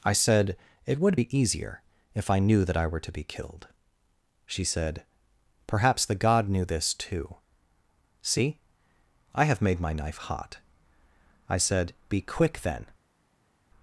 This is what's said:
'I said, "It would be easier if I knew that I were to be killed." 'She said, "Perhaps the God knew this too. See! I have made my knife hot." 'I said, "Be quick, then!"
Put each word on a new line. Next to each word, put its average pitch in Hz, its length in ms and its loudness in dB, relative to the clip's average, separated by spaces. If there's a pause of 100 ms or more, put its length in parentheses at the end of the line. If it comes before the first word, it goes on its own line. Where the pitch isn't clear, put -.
'I 104 100 2
said, 104 440 4 (280)
"It 131 140 -2
would 185 180 2
be 131 220 0
easier 104 460 -2 (320)
if 101 160 -4
I 98 80 4
knew 101 260 6
that 90 120 0
I 82 100 0
were 82 140 -4
to 90 120 -12
be - 120 -10
killed." - 440 -14 (800)
'She - 180 -6
said, 80 400 -4 (600)
"Perhaps 120 380 2
the 107 100 -2
God 110 340 2
knew 95 160 2
this 82 300 -2
too. - 420 -8 (880)
See! - 360 -2 (760)
I 143 100 4
have 139 160 2
made 92 200 2
my 80 120 -2
knife 78 240 -6
hot." - 420 -10 (920)
'I 95 100 0
said, 90 360 0 (140)
"Be 101 120 0
quick, - 400 -2
then!" 64 280 -6 (960)